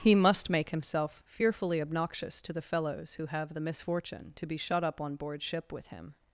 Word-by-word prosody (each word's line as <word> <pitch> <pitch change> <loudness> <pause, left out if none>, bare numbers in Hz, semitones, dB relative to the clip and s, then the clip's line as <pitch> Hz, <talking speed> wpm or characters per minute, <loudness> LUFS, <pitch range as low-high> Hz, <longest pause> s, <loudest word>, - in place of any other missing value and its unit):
He 215 -2 +10
must 195 0 +7
make 160 -4 +2
himself 155 -1 -1
fearfully 195 -8 +2
obnoxious 165 +2 -2
to 170 - -8
the 165 - -4
fellows 155 -1 -2
who 160 - -5
have 155 0 -4
the 155 - -6
misfortune 165 +2 -4
to 175 - -6
be 160 -1 -4
shut 175 +3 +1
up 160 -3 0
on 145 -1 -4
board 145 0 -7
ship 165 +1 -3
with - - -10
him." 150 - -14
160 Hz, 210 wpm, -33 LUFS, 155-170 Hz, -, He